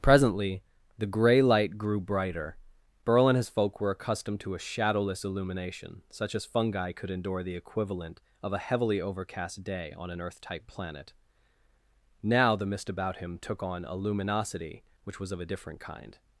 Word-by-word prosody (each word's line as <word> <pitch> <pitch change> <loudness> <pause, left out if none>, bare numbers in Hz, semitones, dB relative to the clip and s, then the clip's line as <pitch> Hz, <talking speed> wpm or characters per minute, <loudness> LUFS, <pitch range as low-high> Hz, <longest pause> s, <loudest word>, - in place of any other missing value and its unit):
Presently 105 -9 +6 0.3
the 110 - -2
gray 115 +5 +7
light 105 -5 +6
grew 105 -1 0
brighter. 95 -2 -3 0.5
Burl 120 +3 +8
and 130 -1 +7
his 120 -4 0
folk 100 -1 0
were 100 -1 +1
accustomed 105 0 -3
to 95 - -5
a 90 - -6
shadowless 105 -4 0
illumination 95 -2 -6
such - - -5
as - - -3
fungi 105 -6 0
could 95 +2 -8
endure 95 0 -4
the 90 -1 -6
equivalent 90 -2 -5 0.2
of - - -5
a - - -1
heavily 120 -5 +1
overcast 95 0 -6
day 95 -3 -6
on 90 +1 -10
an 85 0 -8
Earth 90 0 -9
type - - -9
planet. - - -11 1.1
Now 120 +1 +6
the 100 -1 -4
mist 100 0 -4
about 95 -1 -3
him 85 -1 -9
took - - -6
on 90 -2 -5
a 90 - -7
luminosity 100 -4 -2 0.2
which - - -11
was 95 0 -7
of 95 - -5
a 90 - -7
different - - -8
kind. - - -14
100 Hz, 175 wpm, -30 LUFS, 90-105 Hz, 1.1 s, Burl